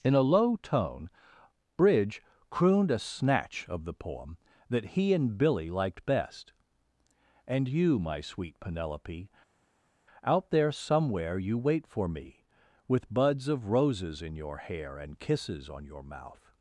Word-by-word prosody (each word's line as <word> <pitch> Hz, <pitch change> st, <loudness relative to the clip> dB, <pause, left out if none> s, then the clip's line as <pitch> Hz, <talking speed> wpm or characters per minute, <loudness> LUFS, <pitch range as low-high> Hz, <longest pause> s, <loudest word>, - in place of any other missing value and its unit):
In 130 Hz, +2 st, +5 dB
a 135 Hz, -, +8 dB
low 200 Hz, -, +5 dB
tone 205 Hz, -, -3 dB, 0.7 s
Bridge 160 Hz, -, +5 dB, 0.3 s
crooned 190 Hz, +2 st, +4 dB
a -, -, +3 dB
snatch 135 Hz, 0 st, -1 dB
of 90 Hz, -3 st, -7 dB
the 85 Hz, -2 st, -8 dB
poem 70 Hz, +7 st, -11 dB, 0.3 s
that 120 Hz, -4 st, -1 dB
he 195 Hz, +1 st, +2 dB
and 130 Hz, -, 0 dB
Billy 135 Hz, -, +2 dB
liked 95 Hz, 0 st, -3 dB
best: -, -, -2 dB, 0.9 s
And 130 Hz, +1 st, 0 dB
you, 155 Hz, -, +3 dB
my 75 Hz, -4 st, -4 dB
sweet 85 Hz, -3 st, -10 dB
Penelope, 85 Hz, +2 st, -8 dB, 1.0 s
out 185 Hz, +6 st, +2 dB
there 150 Hz, -2 st, +4 dB
somewhere 105 Hz, -, 0 dB
you 105 Hz, +5 st, -2 dB
wait 150 Hz, +5 st, +1 dB
for 100 Hz, -4 st, -3 dB
me, 75 Hz, -5 st, -10 dB, 0.4 s
With 130 Hz, -1 st, 0 dB
buds 135 Hz, +1 st, +2 dB
of 130 Hz, -10 st, -2 dB
roses 105 Hz, -, +1 dB
in 80 Hz, -1 st, -9 dB
your 75 Hz, -2 st, -9 dB
hair 70 Hz, 0 st, -9 dB
and 75 Hz, +1 st, -13 dB
kisses 90 Hz, -, -3 dB
on 70 Hz, -1 st, -13 dB
your 70 Hz, -1 st, -15 dB
mouth. 70 Hz, +2 st, -16 dB
110 Hz, 150 wpm, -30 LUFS, -, 1.0 s, a